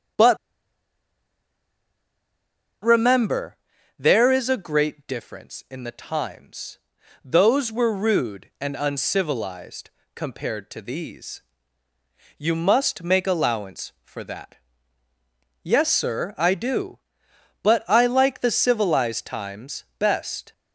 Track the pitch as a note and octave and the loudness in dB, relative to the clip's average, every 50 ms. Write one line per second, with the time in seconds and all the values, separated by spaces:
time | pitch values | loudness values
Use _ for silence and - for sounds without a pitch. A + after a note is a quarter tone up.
0 | _ _ _ - A3 B3 A3+ - _ _ _ _ _ _ _ _ _ _ _ _ | _ _ _ 4 6 6 6 2 _ _ _ _ _ _ _ _ _ _ _ _
1 | _ _ _ _ _ _ _ _ _ _ _ _ _ _ _ _ _ _ _ _ | _ _ _ _ _ _ _ _ _ _ _ _ _ _ _ _ _ _ _ _
2 | _ _ _ _ _ _ _ _ _ _ _ _ _ _ _ _ - A#3 A#3 A3+ | _ _ _ _ _ _ _ _ _ _ _ _ _ _ _ _ 2 4 4 4
3 | A3+ B3 B3+ B3+ A#3 E3 C3 G#2 E2+ E2 _ _ _ _ _ _ _ _ _ - | 6 4 4 4 2 0 -2 -4 -4 -8 _ _ _ _ _ _ _ _ _ 0
4 | B2+ D3 F#3 A3 A#3+ C4 C4 C4 A#3 A#3+ C4 G#3+ F3 - D3 D3+ D3 D#3 - - | 4 4 6 6 6 4 2 2 0 -2 -4 -4 -4 -2 0 0 0 0 -2 -10
5 | _ - C3+ A#2+ - - F#2+ F#2+ F#2 - - - - _ C3 C3 B2 A#2+ _ - | _ -8 -8 -8 -8 -12 -16 -16 -16 -16 -18 -20 -16 _ -14 -10 -10 -10 _ -12
6 | - - D#3+ D#3 B2+ G2+ F2 - C#2 C2+ - - - - - _ _ _ _ _ | -10 -6 -4 -4 -4 -4 -8 -16 -20 -20 -16 -16 -14 -14 -16 _ _ _ _ _
7 | _ _ - _ _ C3 C3+ E3+ G3 A3 C4 C#4+ B3+ A3 A3 A3+ A#3+ A3+ G#3+ F#3+ | _ _ -20 _ _ 2 4 6 6 6 4 2 0 -2 -2 0 0 0 0 0
8 | G3+ A3 G#3+ F3 C3 A2 G2+ G2 - _ _ _ C#3+ C#3+ C#3+ B2 C#3+ D3 C#3+ C3+ | 0 2 2 2 0 -2 -6 -12 -16 _ _ _ -8 -6 -4 -2 -2 -2 -2 -2
9 | - - - G3 F3+ D3+ C#3 A#2 G#2 F#2+ F#2 F2+ F2+ F2+ - - - - _ _ | -4 -2 -2 -2 0 0 -2 -4 -4 -6 -8 -10 -14 -14 -16 -18 -18 -20 _ _
10 | _ _ _ - D#3+ C3+ A#2+ - D3 B2+ A2 G#2 G2 _ - A#2 G2+ A2 C3 E3+ | _ _ _ -8 -8 -8 -8 -8 -6 -6 -6 -6 -10 _ -14 -12 -10 -8 -8 -8
11 | E3+ B2 E2+ B1+ - - - - _ _ _ _ _ _ _ _ _ _ _ _ | -8 -10 -12 -14 -16 -16 -16 -16 _ _ _ _ _ _ _ _ _ _ _ _
12 | _ _ _ _ _ _ _ _ D3 D#3+ E3 E3 E3+ F#3 G#3+ C4+ C4+ - - - | _ _ _ _ _ _ _ _ -4 -4 -2 0 2 2 2 2 2 -2 -6 -6
13 | E3 F3 F#3 F#3+ F3+ F#3+ F3+ E3 D3 B2 A#2 G#2+ G2+ F#2+ F#2+ - - - _ _ | -2 0 0 0 2 0 0 0 0 0 0 -2 -6 -10 -12 -14 -14 -16 _ _
14 | _ _ _ A#2 G#2 F#2 G2 E2+ D2+ _ - _ _ _ _ _ _ _ _ _ | _ _ _ -12 -10 -10 -10 -12 -12 _ -20 _ _ _ _ _ _ _ _ _
15 | _ _ _ _ _ _ _ _ _ _ _ _ _ D#3+ G3+ C4+ D#4 - - - | _ _ _ _ _ _ _ _ _ _ _ _ _ 0 0 2 2 0 -2 -2
16 | - B2+ A2+ A#2 D3+ G3 G#3 - D#3+ F3+ F#3+ E3+ G#3+ B3+ C4+ G3 A2+ - - _ | -2 -2 -2 -4 -4 -6 -4 0 0 0 0 0 -2 -2 -2 -2 -4 -6 -10 _
17 | _ _ _ _ _ _ _ _ _ _ _ _ - G3+ A3+ A3 - - G3 A#3 | _ _ _ _ _ _ _ _ _ _ _ _ 4 4 4 4 2 2 4 4
18 | B3 B3 B3 C4 C4 C#4 C4 - - A#3+ - - - B3+ A#3+ G#3 G#3+ F#3 D#3+ C3+ | 4 4 4 4 2 2 2 0 -2 0 0 0 2 2 2 2 2 2 2 2
19 | B2 A#2 A2+ - - - B2+ A2+ G2+ G2 G2 G#2 A#2+ C#3 - - _ _ _ _ | 2 0 -4 -6 -8 -8 -8 -6 -6 -8 -10 -12 -14 -14 -14 -16 _ _ _ _
20 | G#3 G#3+ E3 F#2 - - - - - - _ _ _ _ | 0 0 0 0 -4 -10 -12 -12 -14 -18 _ _ _ _